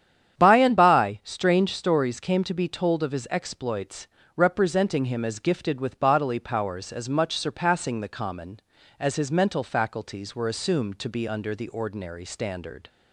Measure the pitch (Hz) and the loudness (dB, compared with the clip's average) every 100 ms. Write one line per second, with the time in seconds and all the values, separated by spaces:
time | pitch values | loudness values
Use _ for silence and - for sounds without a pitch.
0 | _ _ _ _ 180 233 262 196 180 151 | _ _ _ _ 8 8 6 8 8 8
1 | 104 104 - - 185 180 190 - 185 156 | 4 -4 -14 0 4 4 2 -2 0 2
2 | 127 120 - 185 185 175 175 - 175 165 | 2 -4 -2 0 0 -2 -4 0 0 0
3 | 151 139 123 180 - - 127 107 92 - | -2 -4 -4 -6 -6 -8 -4 -4 -6 -14
4 | - _ _ - 180 180 185 185 190 156 | -20 _ _ 2 2 4 0 2 0 0
5 | 131 120 113 107 - 175 - 135 131 - | -2 -2 -4 -2 -2 -2 -2 -4 -6 0
6 | 135 147 139 120 - 117 101 90 - - | 2 2 2 -4 -2 -2 -2 -6 -10 -10
7 | 120 147 160 - 156 - 175 175 - 117 | -4 -2 -2 -2 -6 -2 0 0 -2 -6
8 | 104 - 104 87 85 110 _ _ _ _ | -8 -6 -6 -6 -12 -16 _ _ _ _
9 | 143 156 139 165 196 156 123 127 110 113 | -4 -2 0 2 2 0 -2 -2 -2 -4
10 | - 101 98 120 113 110 - 170 104 98 | -10 -12 -10 -4 -4 -2 -2 0 -2 -6
11 | 123 117 110 107 107 107 117 113 110 101 | -6 -4 -4 -4 -6 -6 -8 -6 -6 -6
12 | 87 85 90 - 107 90 82 - - _ | -10 -12 -12 -8 -6 -6 -10 -14 -20 _
13 | _ | _